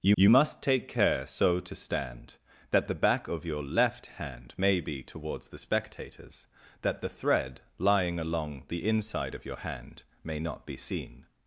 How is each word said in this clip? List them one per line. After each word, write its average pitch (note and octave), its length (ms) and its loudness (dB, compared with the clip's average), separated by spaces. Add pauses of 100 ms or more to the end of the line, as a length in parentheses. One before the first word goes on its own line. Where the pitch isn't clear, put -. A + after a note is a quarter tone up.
You G2+ 140 6
you - 120 8
must C3 360 6
take C3+ 260 0
care D#2 380 2
so F2+ 340 4
to - 140 -10
stand B1 640 -6 (340)
that F#2+ 160 4
the G2 80 -2
back G#2+ 340 0
of E2+ 180 -4
your D2 160 -2
left A2 440 0 (120)
hand C2 400 -10
may F#2+ 200 4
be D2+ 240 -4
towards D2+ 460 -6
the D#2 100 -10
spectators, - 880 -6 (360)
that F#2+ 180 0
the F#2+ 80 -4
thread, D2+ 540 -2 (160)
lying F#2 400 2
along D#2 500 -2
the F2 180 -4
inside E2+ 480 0
of - 120 -10
your C2+ 100 -6
hand, A#1+ 460 -10 (200)
may D#2+ 160 -4
not D#2 280 -4
be C#2 100 -6
seen. C2 480 -6 (220)